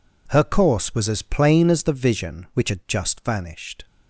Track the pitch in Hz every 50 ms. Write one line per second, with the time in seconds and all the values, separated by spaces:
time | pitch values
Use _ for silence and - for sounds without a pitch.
0 | _ _ _ _ _ - - 147 147 - - 202 196 160 117 101 - - - 117
1 | 104 104 107 - - _ - - 147 147 156 165 170 170 170 156 - 165 147 131
2 | 123 127 110 - 95 85 76 82 92 - _ 131 117 - 104 92 _ - - 101
3 | - - - - _ - 113 101 87 85 82 - - - - - - _ _ _
4 | _